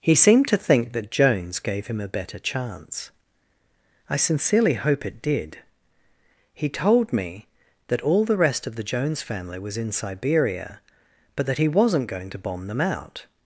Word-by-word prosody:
He 160 - +5
seemed 225 - +9
to 205 - +3
think 125 -9 +2
that 110 -2 -5
Jones 95 -11 +2
gave 100 -1 -5
him 110 -3 -5
a 100 - -6
better 95 - -7
chance. 125 -4 -6 1.0
I 140 - -1
sincerely 210 +10 +3
hope 145 -1 -1
it 115 - -9
did. 140 - -3 0.9
He 150 - -3
told 215 - +2
me 95 -1 -4 0.4
that 120 -1 -1
all 190 +9 +3
the 220 -1 +2
rest 155 - +2
of - - -8
the 110 - -6
Jones 135 +7 -3
family 90 -4 -8
was 105 +2 -8
in 115 -1 -4
Siberia, 115 - -2 0.6
but 140 - -2
that 135 +2 -2
he 155 - +4
wasn't 165 - +3
going 95 -1 -8
to - - -10
bomb 90 -1 -7
them 105 - -4
out! - - -4
125 Hz, 175 wpm, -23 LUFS, 105-155 Hz, 1.0 s, seemed